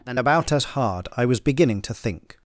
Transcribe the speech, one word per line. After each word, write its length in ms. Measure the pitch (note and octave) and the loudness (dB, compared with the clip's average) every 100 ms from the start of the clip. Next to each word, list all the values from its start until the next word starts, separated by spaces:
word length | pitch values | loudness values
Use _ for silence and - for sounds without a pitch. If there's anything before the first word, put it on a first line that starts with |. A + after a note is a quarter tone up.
"And 140 | - B2+ | -4 -2
about 340 | B2+ D#3+ - | 2 2 2
as 120 | D3 - | -2 0
hard, 320 | C#3+ A#2 F2+ - | -2 -2 -2 -6
I 100 | - | -2
was 140 | B2 B2+ | 0 2
beginning 420 | - C3+ D3+ G2+ | 0 2 2 2
to 100 | - | -6
think." 460 | A2+ A#2 E2 _ - _ | -6 -6 -6 _ -20 _